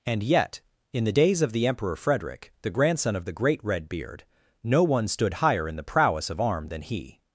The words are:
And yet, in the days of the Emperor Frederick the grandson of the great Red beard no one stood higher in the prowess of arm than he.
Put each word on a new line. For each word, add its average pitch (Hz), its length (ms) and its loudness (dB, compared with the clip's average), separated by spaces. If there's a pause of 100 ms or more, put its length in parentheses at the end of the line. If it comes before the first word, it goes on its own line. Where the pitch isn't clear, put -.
And 113 180 -2
yet, 135 380 0 (300)
in 120 120 0
the 107 80 2
days 160 320 4
of 123 100 0
the 113 140 0
Emperor 104 300 -2
Frederick 80 560 -4 (100)
the 110 80 -4
grandson 131 460 0
of 90 80 -4
the 90 80 -6
great 127 320 0
Red 87 240 -2
beard - 360 -8 (380)
no 127 200 4
one 131 240 4
stood 101 280 0
higher 104 340 2
in 78 80 -6
the 78 80 -8
prowess 104 440 2
of 82 120 -6
arm 90 280 -2
than 78 140 -8
he. 76 380 -10 (160)